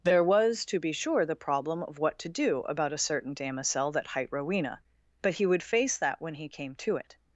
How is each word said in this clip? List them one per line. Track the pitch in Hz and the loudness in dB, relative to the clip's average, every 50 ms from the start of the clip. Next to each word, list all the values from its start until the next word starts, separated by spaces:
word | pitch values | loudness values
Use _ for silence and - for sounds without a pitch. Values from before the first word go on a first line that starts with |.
| - | 4
There | 175 180 175 170 | 6 6 6 6
was, | 175 196 208 220 226 233 226 - | 6 6 6 6 4 2 -2 -4
to | - - 175 | -2 -2 -2
be | 160 160 151 | 0 -2 -4
sure, | - - 302 330 247 165 | -2 -2 0 2 2 2
the | 156 160 | 2 -2
problem | - - - 143 139 139 156 165 170 170 | -4 0 0 0 0 2 -2 -4 -4 -6
of | - 151 147 | -8 -4 0
what | 151 151 - | 0 0 0
to | - - 165 | -2 -12 -8
do | 170 - 294 247 151 127 | -4 0 0 2 2 0
about | - - 151 156 151 143 | -2 -4 -2 0 0 -2
a | 151 | 0
certain | 147 - - 156 139 - 131 143 | -2 -2 0 -2 -2 -2 -4 -8
damosel | - 139 135 131 131 135 - - 135 139 147 | -6 -6 -6 -6 -4 -4 -2 0 0 0 0
that | 147 143 - | 0 -2 -2
hight | - - 135 127 - | -2 -4 -4 -4 -2
Rowena, | - 139 143 160 196 196 151 123 139 - _ _ _ _ _ _ _ _ | -4 -4 -2 0 0 0 0 -2 -6 -10 _ _ _ _ _ _ _ _
but | - 196 165 | -2 -2 0
he | - 202 | 2 2
would | 180 180 180 | 2 2 2
face | - - - 233 262 262 - - | 0 0 2 2 2 2 0 -2
that | 165 139 131 _ | -2 -4 -2 _
when | - 165 156 | -8 -10 -8
he | 139 156 147 | -10 -12 -12
came | - - 143 135 135 | -10 -10 -10 -10 -10
to | - - 220 190 | -6 -2 -2 -2
it. | 139 - _ - _ _ _ _ | -2 -2 _ -20 _ _ _ _